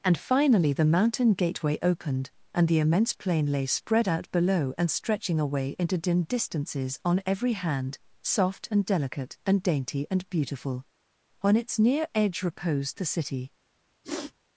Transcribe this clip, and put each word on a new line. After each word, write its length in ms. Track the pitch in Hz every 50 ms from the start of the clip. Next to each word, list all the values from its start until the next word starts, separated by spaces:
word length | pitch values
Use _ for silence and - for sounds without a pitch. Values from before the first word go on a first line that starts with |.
| -
And 140 | 185 175
finally 560 | - - - 254 277 294 294 240 190 165 147 139
the 120 | 165 156
mountain 480 | 156 160 175 208 233 - - 254 233 196
gateway 440 | - 180 170 - - - 147 151 -
opened, 500 | - 180 175 - - 151 131 131 131 - _ - - - -
and 140 | 175 170
the 120 | 160 170 156
immense 340 | 151 156 165 190 226 - -
plain 380 | _ - 190 170 156 147 143
lay 140 | 143 139 135
spread 420 | 135 - - _ - 220 226 220
out 220 | 196 165 165 185 _
below 420 | - 175 175 185 196 175 143 131 -
and 120 | - 175 165
stretching 500 | - - - - 220 202 - - 165 156
away 360 | 151 139 143 139 135 135 -
into 200 | - 180 165 190
dim 260 | 170 - 180 170 180 170
distances 760 | - 254 233 - - - 151 143 - - 139 131 131 135 - _
on 160 | 175 175 190 -
every 260 | 190 196 190 240 254
hand, 460 | 226 185 180 165 143 135 131 135 139 - _ - - _
soft 460 | - - - - 185 185 190 - - -
and 140 | 214 202 190
delicate 520 | - 202 165 139 131 - 143 131 - - _ _
and 160 | 190 196 190
dainty 460 | - 185 156 139 127 - - 139 147 -
and 180 | 190 185 - _
beautiful. 560 | - 165 143 - 139 131 - 139 127 127 - _ _ _ _ _ _ _ _ _ _ _
On 140 | - 202 208
its 220 | 226 240 - -
near 300 | - 214 240 269 302 320 - -
edge 280 | 220 214 202 170 -
reposed 560 | 185 175 - - - 175 147 139 139 - -
the 80 | - 190
city. 460 | - - 175 147 - 143 127 127 135 _ _ _ _ _ _ _ _ _ _ _ - - - - - _ _ _ _ _